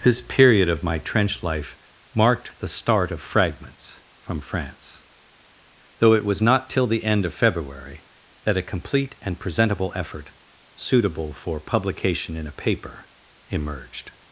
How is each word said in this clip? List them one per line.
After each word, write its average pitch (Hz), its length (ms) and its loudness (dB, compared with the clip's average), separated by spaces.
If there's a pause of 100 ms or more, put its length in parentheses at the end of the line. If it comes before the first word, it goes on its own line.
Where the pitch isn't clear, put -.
This 120 160 4
period 113 480 6
of 82 140 0
my 82 160 0
trench 104 460 -2
life 80 340 -4 (380)
marked 113 420 2
the 98 100 -6
start 95 440 0
of 82 100 -6
Fragments - 800 -2 (180)
from 82 200 -6
France, - 640 -8 (960)
though 110 160 8
it 104 100 0
was 101 160 0
not 120 300 2
till 127 160 2
the 110 160 -2
end 107 200 2
of 85 120 -4
February 69 680 -2 (420)
that 98 140 0
a 90 60 0
complete 135 580 -4
and 90 180 -4
presentable 95 560 0
effort, 80 360 -8 (420)
suitable 82 600 0
for 78 260 -6
publication 92 800 -2
in 78 100 -8
a 76 60 -12
paper, - 560 -6 (420)
emerged. 73 600 -8 (200)